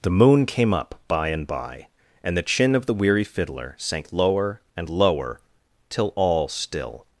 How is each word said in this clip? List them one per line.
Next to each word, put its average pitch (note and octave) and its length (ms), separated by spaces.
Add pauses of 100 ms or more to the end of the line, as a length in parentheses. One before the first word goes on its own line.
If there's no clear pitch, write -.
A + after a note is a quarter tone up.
The G2 60
moon B2+ 360
came A#2 280
up - 340
by D#2+ 220
and D#2+ 160
by, B1 420 (360)
and F2 120
the F2 60
chin C3 340
of B2+ 120
the A#2+ 60
weary G2+ 300
fiddler C2+ 540
sank - 340
lower G2 500 (140)
and - 140
lower, D#2+ 520 (480)
till G#2+ 260
all E2+ 320
still. B1 580 (160)